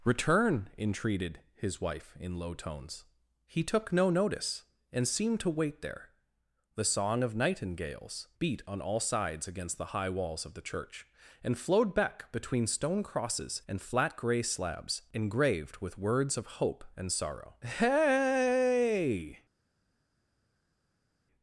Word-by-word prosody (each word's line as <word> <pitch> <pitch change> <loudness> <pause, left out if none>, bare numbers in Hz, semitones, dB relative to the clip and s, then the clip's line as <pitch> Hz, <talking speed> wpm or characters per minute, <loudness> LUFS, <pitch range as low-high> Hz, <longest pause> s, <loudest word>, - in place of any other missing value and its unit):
Return! 145 - +4
entreated 95 -7 -2
his - - -4
wife - - -6
in 90 0 -7
low 85 0 -6
tones. 75 -5 -10 0.4
He 165 - -1
took 220 +3 0
no 185 +2 +6
notice, 185 +3 +1 0.3
and 125 0 +1
seemed 215 - +2
to 180 - +1
wait 155 -2 -1
there. - - -9 0.7
The - - -1
song 105 +4 +3
of 125 -4 0
nightingales 110 - -3
beat - - -1
on 100 +1 -7
all 105 +4 -1
sides 85 -9 0
against 90 -2 -5
the - - -8
high 95 -1 -1
walls 90 -4 -3
of - - -14
the - - -13
church, - - -8 0.4
and 120 -1 -1
flowed 200 +2 +4
back 210 -2 0
between 120 +1 -1
stone 145 - +1
crosses 120 -10 -3
and 95 0 -5
flat 125 +5 +1
gray 120 0 +1
slabs, 90 - -2
engraved 110 - +1
with - - -8
words 125 +7 +2
of 120 - -8
hope - - -1
and 90 0 -5
sorrow. - - -3
Hey! 250 - +4
120 Hz, 135 wpm, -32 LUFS, -, 0.7 s, no